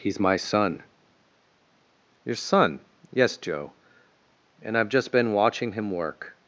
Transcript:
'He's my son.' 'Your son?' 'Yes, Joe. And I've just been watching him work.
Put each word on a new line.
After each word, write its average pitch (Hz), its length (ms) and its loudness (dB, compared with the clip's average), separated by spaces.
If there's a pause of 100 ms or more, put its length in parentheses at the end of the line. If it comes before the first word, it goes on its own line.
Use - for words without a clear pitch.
'He's 101 180 -4
my 95 160 4
son.' 98 460 0 (1400)
'Your 117 80 -4
son?' 113 460 2 (320)
'Yes, 123 260 2
Joe. 73 360 -8 (840)
And 110 160 -6
I've 110 140 0
just 123 240 0
been 120 220 2
watching 107 400 0
him 107 180 -4
work. 85 460 -8 (100)